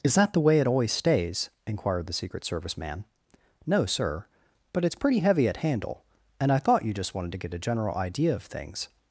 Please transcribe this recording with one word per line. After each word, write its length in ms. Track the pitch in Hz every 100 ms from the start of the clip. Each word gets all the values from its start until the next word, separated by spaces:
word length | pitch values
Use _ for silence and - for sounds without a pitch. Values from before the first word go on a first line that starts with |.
"Is 120 | 139
that 180 | 190 202
the 60 | 170
way 200 | 151 156
it 80 | 127
always 240 | 131 113
stays?" 580 | - 170 131 85 - - _ -
inquired 400 | 98 101 90 85
the 60 |
Secret 300 | 85 92 85
Service 340 | - 85 85 -
man. 280 | 80 87 - _ _ _ _ _
"No, 200 | - 202
sir, 400 | 113 - 101 78 - _ _ _ _
but 100 | 185
it's 120 | 170
pretty 240 | - 285 240
heavy 280 | 175 180 113
at 100 | -
handle, 460 | 160 120 - - _ _ _ _
and 120 | 135
I 60 | 160
thought 280 | - 247
you 80 | 113
just 200 | 101 90
wanted 180 | 98 87
to 40 | 92
get 160 | 87
a 60 | 87
general 360 | 120 117 107
idea 380 | - 92 90 165
of 100 | 104
things." 460 | - - 73 - - _ _